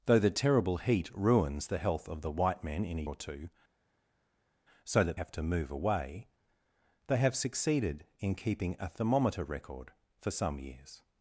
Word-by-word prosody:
Though 115 -2 +8
the 105 -1 +5
terrible 125 -10 +4
heat 105 -3 +1
ruins 100 -9 +3
the - - -2
health - - -2
of 80 -1 -8
the 80 - -4
white 90 +4 +1
men 80 +5 -3
in 85 -5 -5
a 75 -1 -5
or 75 -1 -6
two, 75 +4 -10 1.3
so - - +4
that - - -4
have - - -8
to 80 - -6
move 80 -3 -2
away, 85 -3 -2 0.8
they 135 - +3
have 130 +1 +4
succeeded 130 - 0
in 95 -2 -1
keeping 95 -2 -3
a 95 - -6
thermometer 115 +5 +1
record 65 -1 -10 0.3
for - - -3
some 70 -2 -2
years. 65 0 -15
90 Hz, 170 wpm, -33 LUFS, 75-115 Hz, 1.3 s, Though